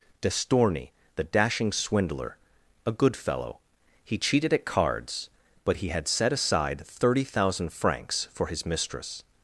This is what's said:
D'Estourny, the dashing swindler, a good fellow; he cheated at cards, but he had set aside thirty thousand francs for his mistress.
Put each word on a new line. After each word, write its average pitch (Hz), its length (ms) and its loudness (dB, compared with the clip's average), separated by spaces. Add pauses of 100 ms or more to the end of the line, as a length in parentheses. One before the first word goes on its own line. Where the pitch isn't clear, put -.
(200)
D'Estourny, 98 720 2 (220)
the 80 80 -2
dashing 107 480 2
swindler, 73 680 -2 (480)
a 113 60 0
good 131 240 2
fellow; 62 440 -6 (440)
he 110 140 -4
cheated 151 360 2
at - 120 0
cards, 60 640 -2 (340)
but 90 140 2
he 92 120 -6
had 82 180 -2
set 120 260 2
aside 73 520 0
thirty 127 380 2
thousand 95 480 0
francs - 640 -2
for - 160 -4
his 80 180 -6
mistress. - 580 -6 (200)